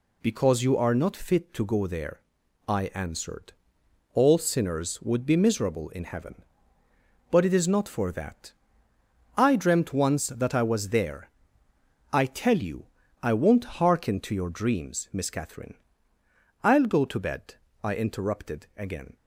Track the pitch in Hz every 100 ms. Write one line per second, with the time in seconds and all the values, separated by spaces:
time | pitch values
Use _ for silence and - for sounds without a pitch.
0 | _ _ 113 107 135 123 127 127 120 120
1 | 180 - - 175 - - 107 110 95 85
2 | 76 - _ _ _ _ - 101 95 98
3 | 92 80 - - - _ _ _ _ _
4 | _ - 135 165 - 135 95 80 85 -
5 | 113 120 131 165 214 214 98 82 78 92
6 | 85 87 78 - _ _ _ _ _ _
7 | _ _ _ 170 180 185 175 202 202 -
8 | 92 87 76 - - _ _ _ _ _
9 | _ _ _ - 277 254 175 170 - 139
10 | 139 143 - 113 123 131 117 113 101 113
11 | 85 71 - _ _ _ _ _ _ _
12 | _ 143 135 - 240 208 92 67 - _
13 | _ _ 120 110 170 240 - - 175 175
14 | - 95 - 98 90 82 113 101 69 -
15 | - 98 - - 80 - - - _ _
16 | _ _ _ _ _ _ 202 285 247 165
17 | 131 113 92 65 - - _ _ 107 104
18 | 107 - 98 104 - 78 - - 98 80
19 | 65 -